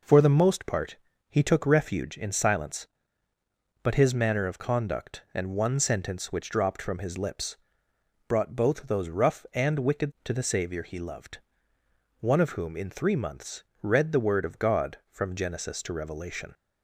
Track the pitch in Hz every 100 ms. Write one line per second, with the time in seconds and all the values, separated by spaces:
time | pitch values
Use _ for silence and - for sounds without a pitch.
0 | - 147 147 143 185 - - 82 76 -
1 | _ _ _ 120 - 160 139 151 - 92
2 | 67 - 104 - 110 101 73 - - _
3 | _ _ _ _ _ _ _ _ 117 127
4 | 135 123 113 107 92 - - 123 110 67
5 | - - _ - 92 98 113 139 - 107
6 | 92 90 - 90 - 113 95 - - 92
7 | 95 92 95 - - - _ _ _ _
8 | _ _ _ 113 101 123 120 151 - 104
9 | 85 85 131 - - 123 139 151 127 147
10 | 147 _ - 120 - 104 87 87 - 90
11 | 85 110 - - _ _ _ _ _ _
12 | _ _ 110 151 160 - 82 80 95 -
13 | 185 180 85 69 - - _ _ 104 120
14 | 156 151 107 101 87 - 110 98 69 -
15 | _ - 98 92 90 85 - - - 82
16 | 78 78 87 - - - _ _